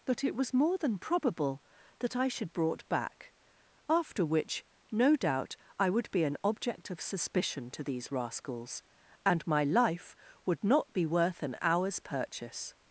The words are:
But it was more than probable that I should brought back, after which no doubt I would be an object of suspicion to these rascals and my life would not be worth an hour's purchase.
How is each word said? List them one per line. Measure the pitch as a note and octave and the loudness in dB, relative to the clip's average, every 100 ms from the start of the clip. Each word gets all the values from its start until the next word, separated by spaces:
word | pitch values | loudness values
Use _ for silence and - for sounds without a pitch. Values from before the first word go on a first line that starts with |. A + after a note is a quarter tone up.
But | - A#3+ | -2 0
it | C#4 | 0
was | A#3 C4 | 0 0
more | B3+ D#4 F#4 | 2 2 2
than | C#4 G3+ | 0 -2
probable | - E4+ C#4 - C#3 C3+ _ - - _ | 0 0 0 0 -2 -2 _ -20 -20 _
that | A#3+ | -4
I | B3+ C4 | 0 -2
should | - F#3 | -2 -6
brought | - D#3+ - - | 0 0 -2 -2
back, | D3 A#2 _ - _ _ _ _ _ - | -2 -2 _ -20 _ _ _ _ _ 0
after | E4 D#4+ - | 0 2 -2
which | D#3 D#3+ - - - _ _ | 2 2 0 -8 -10 _ _
no | G#3+ C4 D4+ | 2 4 4
doubt | D#3+ C3+ - - - - | 2 0 -4 -10 -16 0
I | F#3 | 2
would | G#3 - | 2 0
be | F3 | 0
an | D3+ C#3+ | 0 0
object | G3+ A3 B3 - - | -2 -2 -4 -6 -10
of | F3+ | -10
suspicion | - F#3+ - F#3+ - - B2 | -6 -6 -2 -2 -2 -6 -8
to | - | -6
these | C#3+ B2+ - | -4 -6 -4
rascals | C3+ A#2+ - - A#2+ A#2 - _ _ _ - | -4 -4 -8 -8 -8 -8 -14 _ _ _ -2
and | F#3+ F3 | 0 0
my | - D3+ | 2 2
life | C#3+ G3+ A3+ E3+ - - - - | 4 4 2 0 -10 -20 -20 -8
would | - E3+ | -4 0
not | G3 C#4+ - | 4 4 2
be | F#3+ | -2
worth | D#3+ E3+ E3+ F3 | 2 2 2 0
an | C3+ - | -6 -2
hour's | E3+ E3+ F#3+ - | 0 2 0 -4
purchase. | - C#3 - - A#2 - - - _ | -6 -4 -4 -6 -12 -10 -14 -16 _